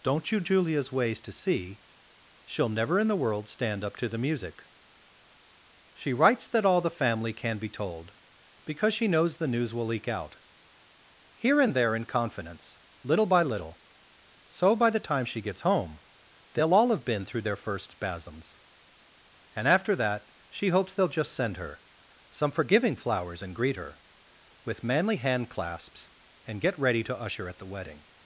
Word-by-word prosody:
Don't 145 Hz, -, 0 dB
you 215 Hz, -2 st, +2 dB
Julia's 160 Hz, -7 st, +1 dB
ways 120 Hz, -4 st, -1 dB
to -, -, -11 dB
see 95 Hz, +3 st, -3 dB, 0.6 s
she'll -, -, -1 dB
never 110 Hz, -, +1 dB
in 215 Hz, +2 st, +3 dB
the 210 Hz, -3 st, +1 dB
world 105 Hz, -1 st, -1 dB
stand 105 Hz, -2 st, -3 dB
up 100 Hz, -, -5 dB
to 120 Hz, -, -3 dB
the 115 Hz, -, -5 dB
music? 125 Hz, -, -4 dB, 1.3 s
She 140 Hz, -, -4 dB
writes 220 Hz, -, +5 dB
that 225 Hz, -3 st, +1 dB
all 180 Hz, -2 st, +6 dB
the 170 Hz, -, 0 dB
family 115 Hz, -8 st, 0 dB
can 115 Hz, -1 st, -3 dB
be 110 Hz, 0 st, -5 dB
told, 85 Hz, -6 st, -8 dB, 0.5 s
because 210 Hz, +8 st, +1 dB
she 225 Hz, 0 st, +1 dB
knows 165 Hz, -2 st, +2 dB
the 160 Hz, -, -2 dB
news 120 Hz, -2 st, -1 dB
will 120 Hz, -1 st, -2 dB
leak 115 Hz, -1 st, -4 dB
out, -, -, -5 dB, 1.0 s
here 280 Hz, +5 st, +4 dB
and 260 Hz, -, +4 dB
there, 115 Hz, -3 st, +3 dB
in 115 Hz, 0 st, -4 dB
confidence, 105 Hz, -9 st, -5 dB, 0.2 s
little 160 Hz, +11 st, +3 dB
by 180 Hz, -3 st, +6 dB
little, 105 Hz, -, -4 dB, 0.7 s
so 190 Hz, +5 st, +4 dB
by 230 Hz, 0 st, +5 dB
the 220 Hz, -1 st, 0 dB
time 140 Hz, -9 st, -1 dB
she 115 Hz, -1 st, -5 dB
gets 105 Hz, -3 st, -7 dB
home 75 Hz, -1 st, +1 dB, 0.5 s
they'll 160 Hz, +3 st, +3 dB
all 225 Hz, +5 st, +7 dB
have 225 Hz, -, 0 dB
been 110 Hz, -5 st, -1 dB
through 115 Hz, +3 st, -5 dB
their 105 Hz, -2 st, -1 dB
first 100 Hz, 0 st, -5 dB
spasms, 85 Hz, -5 st, -8 dB, 1.0 s
and -, -, -1 dB
after -, -, +5 dB
that 105 Hz, 0 st, -2 dB, 0.2 s
she 200 Hz, -, -1 dB
hopes 190 Hz, +1 st, +2 dB
they'll 185 Hz, -4 st, +1 dB
just 150 Hz, -, +1 dB
send 115 Hz, -8 st, -2 dB
her 90 Hz, -, -10 dB, 0.5 s
some 150 Hz, -, 0 dB
forgiving 215 Hz, -, +3 dB
flowers 90 Hz, 0 st, -3 dB
and 90 Hz, -2 st, -10 dB
greet 130 Hz, +3 st, +1 dB
her -, -, -11 dB, 0.6 s
with -, -, -6 dB
manly 160 Hz, -, +2 dB
hand 125 Hz, -5 st, -1 dB
clasps 85 Hz, -6 st, -6 dB, 0.4 s
and 105 Hz, -2 st, -8 dB
get 185 Hz, -, +1 dB
ready 125 Hz, -4 st, +3 dB
to -, -, -4 dB
usher -, -, -5 dB
at 90 Hz, 0 st, -12 dB
the 95 Hz, -, -14 dB
wedding!" 90 Hz, -6 st, -11 dB
120 Hz, 175 wpm, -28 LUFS, 105-175 Hz, 1.3 s, all